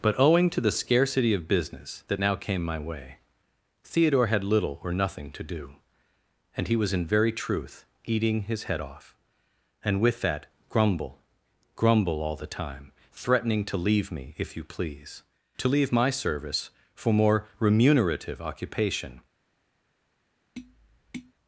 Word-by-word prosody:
But 110 +2 +2
owing 170 +6 +7
to - - -1
the 110 -3 +3
scarcity 125 -1 +3
of 85 -5 -2
business - - -3
that 100 -1 -2
now 100 0 +3
came 95 -2 -3
my 80 -1 -3
way, 75 -4 -10 0.7
Theodore 145 -8 +3
had 105 -2 +1
little 100 -8 0
or 90 -1 -4
nothing 95 -7 -2
to - - -9
do, 75 -4 -9 0.8
and - - -3
he 115 - +2
was 105 -3 0
in 90 -2 0
very 105 +5 +3
truth 115 - -5 0.2
eating 110 -1 0
his 110 +1 -4
head - - -3
off, - - -13 0.7
and 100 -2 +1
with 120 +1 +2
that, 75 -6 -1 0.2
grumble, 105 -7 +1 0.6
grumble 105 -9 +3
all 75 0 -3
the - - -10
time, 70 0 -9 0.2
threatening 115 -4 +1
to 100 - -3
leave 105 +2 +1
me, 70 -7 -10
if - - -6
you - - -7
please, 75 -4 -8 0.4
to - - +1
leave 140 0 +2
my 120 +2 +4
service 75 - -2 0.2
for 115 - -1
more 105 0 +4
remunerative 110 - +4
occupation. - - -4
105 Hz, 145 wpm, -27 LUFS, 85-115 Hz, 0.8 s, owing